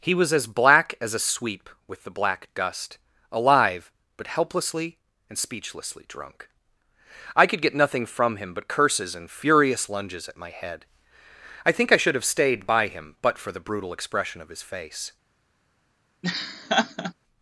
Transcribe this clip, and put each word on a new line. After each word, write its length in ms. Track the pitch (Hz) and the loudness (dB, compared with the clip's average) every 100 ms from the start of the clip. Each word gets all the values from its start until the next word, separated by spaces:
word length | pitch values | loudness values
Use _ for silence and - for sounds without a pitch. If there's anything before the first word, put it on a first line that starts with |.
He 140 | - | 0
was 180 | 180 170 | 2 2
as 140 | 151 117 | 2 0
black 480 | 110 127 147 165 - | 4 8 8 6 -6
as 140 | 110 | -4
a 60 | 110 | -2
sweep 500 | - - 120 98 - - - | -2 -2 -4 -6 -12 -20 -16
with 160 | 92 | -14
the 80 | - | -12
black 380 | 92 101 92 - | -2 -2 -2 -8
dust, 420 | - 92 - - - _ _ _ | -4 -4 -4 -14 -16 _ _ _
alive, 600 | 113 123 139 107 90 - _ _ - | 0 6 6 4 0 -14 _ _ -16
but 80 | |
helplessly 720 | - - 160 175 - 160 165 _ _ _ _ | -6 -4 -2 -2 -4 -6 -8 _ _ _ _
and 80 | 104 | -8
speechlessly 680 | - 107 - - - - - | -6 -8 -10 -12 -12 -14 -16
drunk. 420 | - 69 _ - _ _ _ _ _ _ - - | -14 -14 _ -20 _ _ _ _ _ _ -20 0
I 100 | - | 4
could 160 | 180 185 | 6 4
get 140 | 147 | 0
nothing 320 | 143 143 131 113 | 4 2 2 -4
from 300 | - 120 104 | 0 0 0
him 180 | 95 | -8
but 120 | 87 - | -10 -6
curses 460 | - 143 - 92 | 2 2 2 -4
and 160 | 87 85 | -10 -14
furious 600 | - 143 151 139 120 - | -4 4 4 4 0 -4
lunges 380 | 101 98 87 - | -6 -6 -10 -12
at 80 | |
my 140 | - 85 | -14 -16
head. 360 | - 87 80 _ _ _ _ - - - - | -10 -10 -10 _ _ _ _ -20 -20 -20 -2
I 60 | 165 | -2
think 200 | 165 240 | 0 4
I 60 | 208 | 4
should 180 | 175 | 4
have 100 | 135 | 0
stayed 400 | - - 139 117 | -2 2 2 0
by 220 | 95 113 107 | 2 2 0
him 280 | 85 76 _ | -6 -16 _
but 160 | 123 - | -2 0
for 140 | 104 | -10
the 80 | 92 | -10
brutal 340 | 87 104 92 | -6 -6 -6
expression 480 | 87 - 104 95 85 | -10 -4 -4 -4 -10
of 80 | 80 | -16
his 140 | 82 | -16
face. 480 | - 92 80 - - _ _ _ _ _ _ _ _ _ _ _ 180 - - - - 220 220 - 185 _ _ _ | -12 -12 -10 -12 -14 _ _ _ _ _ _ _ _ _ _ _ -8 -6 -10 -16 -2 0 0 -6 -12 _ _ _